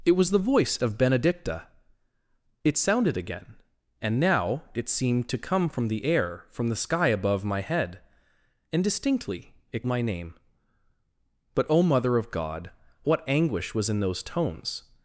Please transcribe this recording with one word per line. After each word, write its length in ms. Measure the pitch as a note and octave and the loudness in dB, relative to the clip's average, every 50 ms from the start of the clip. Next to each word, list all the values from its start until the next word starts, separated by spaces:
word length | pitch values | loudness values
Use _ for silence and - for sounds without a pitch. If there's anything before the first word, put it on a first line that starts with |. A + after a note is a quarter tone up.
| - | 6
It 100 | E3+ F3+ | 4 6
was 180 | F3+ F#3 F3+ | 6 4 4
the 80 | G3 G3+ | 4 2
voice 420 | F#3 A#3+ C#4 B3 B2 - - - | 2 4 4 4 2 2 0 0
of 160 | B2+ A#2 G2+ | 0 -2 2
Benedicta! 680 | G#2+ C3 B2+ C3 B2+ A#2+ E3+ F3 - - - D#2+ E2 - - _ - _ _ - _ _ _ _ _ _ _ _ _ _ _ _ _ _ | 2 4 4 4 4 2 2 0 0 -6 -8 -8 -8 -10 -18 _ -20 _ _ -20 _ _ _ _ _ _ _ _ _ _ _ _ _ _
It 120 | D#3 D3 | 0 0
sounded 420 | - - - G#3 B3 A#3+ E3+ - | 2 0 0 2 2 2 0 0
again, 440 | F#2 F2+ F#2 E2+ F2 - - A2 - - _ _ _ _ _ _ _ | -2 -6 -6 -10 -10 -12 -16 -20 -20 -20 _ _ _ _ _ _ _
and 180 | - G#2+ A2 B2 | -2 0 0 2
now 440 | D#3+ F#3 F3+ A#2 F2 F#2+ A#2+ D#3+ - - - | 2 2 2 2 0 0 -4 -4 -6 -8 -8
it 160 | A#2+ A#2 - | -6 -6 -4
seemed 400 | - - C3 B2 A#2+ B2 A#2+ - | -4 -2 0 2 2 0 0 -2
to 80 | - | -6
come 320 | A2+ - - F#3 F#3+ F3 D#3 | -6 -4 -2 0 0 0 0
from 180 | - - B2 | 0 -2 -2
the 180 | A2 A2 G#2+ - | -2 -2 -2 0
air 400 | C#3+ E3+ D3 F#2 F2 F2 F2+ - _ | 0 0 0 0 -2 -6 -12 -16 _
from 200 | - - A#2+ A#2 | -6 -4 -2 -2
the 60 | A#2 | -2
sky 340 | - - - E3 E3+ F3 B2+ | -4 -4 -4 -2 0 2 2
above 360 | A2 G2 F#2+ G2+ G2+ G2 G2+ | 2 2 2 0 0 0 0
my 160 | G#2 G2+ G2 | -2 -4 -4
head, 380 | F#2+ - D#3+ E3+ A2+ F2 F2 - - _ _ _ _ _ _ _ _ _ _ _ _ _ - | -4 -2 -2 -2 -2 -4 -8 -18 -20 _ _ _ _ _ _ _ _ _ _ _ _ _ -2
and 100 | E3 F#3 | 0 0
distinctly 680 | G#3 - - - C#4 C4+ B3 - - F#2 F2 - - - - _ _ | 0 -2 -2 0 0 -2 0 -2 -6 -8 -8 -10 -18 -20 -20 _ _
it 140 | - A2+ - | -8 -4 -2
my 160 | B2 B2 B2 | -2 0 0
name; 340 | A#2 A2+ F#2+ E2+ E2+ E2 - _ _ _ _ _ _ _ _ _ _ _ _ _ _ _ _ _ _ _ _ _ _ _ _ | 0 -2 -2 -4 -8 -10 -14 _ _ _ _ _ _ _ _ _ _ _ _ _ _ _ _ _ _ _ _ _ _ _ _
but, 120 | C#3 B2+ | -2 2
O 140 | - D3+ E3+ | 4 4 4
Mother 340 | F#3 F3 C#3+ B2+ A#2+ B2+ B2 | 6 6 4 4 4 2 2
of 160 | A#2 G#2+ - | 0 0 -2
God, 400 | - E2+ D#2+ D#2 D#2 D#2+ F2 - - _ _ - _ _ - | -6 -4 -4 -4 -6 -8 -10 -14 -18 _ _ -20 _ _ 0
what 200 | C#3+ D#3+ D#3 - | 0 0 0 0
anguish 460 | C3+ C3+ D3+ E3+ D#3 A2+ F2 - - - | -2 0 2 2 2 0 -2 -4 -4 -4
was 160 | A2 G2+ G#2+ | -2 -2 0
in 100 | G#2 G#2 | -2 0
those 240 | G2+ F#2+ F#2 - - | -2 -2 -4 -4 -8
tones! 680 | - - E3+ E3+ A#2 D#2+ - - - - - - _ _ _ | -6 -4 -2 -2 -2 -4 -6 -10 -10 -12 -12 -16 _ _ _